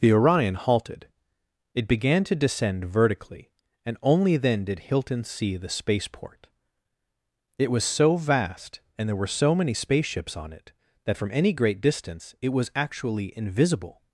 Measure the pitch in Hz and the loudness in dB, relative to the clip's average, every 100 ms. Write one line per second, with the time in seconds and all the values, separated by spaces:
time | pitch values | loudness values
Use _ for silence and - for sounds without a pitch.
0 | 117 110 131 175 107 92 - 117 - - | 6 6 6 4 0 -2 0 0 0 -16
1 | - _ _ _ _ _ _ 123 110 120 | -16 _ _ _ _ _ _ -6 0 0
2 | 131 175 196 170 143 - 107 95 90 104 | 2 2 2 0 0 0 -2 -2 -2 2
3 | 113 101 - - - _ _ _ 117 117 | 2 2 -10 -18 -20 _ _ _ -10 -2
4 | 131 170 196 156 127 107 95 95 - 135 | 2 4 4 4 2 2 -2 -6 -2 -2
5 | - 123 110 - 107 92 87 - - 104 | 0 -6 -6 -4 -4 -4 -8 -6 0 -2
6 | - - - _ _ _ _ _ _ _ | -2 -12 -16 _ _ _ _ _ _ _
7 | _ _ _ _ _ - 131 120 - - | _ _ _ _ _ -4 0 0 -2 2
8 | 151 175 147 135 90 87 - - _ - | 4 4 0 0 0 -8 -16 -20 _ -6
9 | 107 98 98 - 143 175 160 107 - 139 | -4 -2 -4 0 2 2 0 -4 0 0
10 | 151 - 85 - 80 80 - _ _ _ | 0 -8 -8 -12 -12 -16 -20 _ _ _
11 | - 101 101 123 196 147 117 101 139 - | -6 -4 -2 0 0 2 0 2 0 0
12 | - 82 - - 127 131 120 139 147 - | -10 -14 -16 -6 -2 -2 -2 -4 -4 -4
13 | 127 107 98 - 104 95 170 127 87 - | -4 -4 -6 -6 -4 2 2 2 -6 -16
14 | _ | _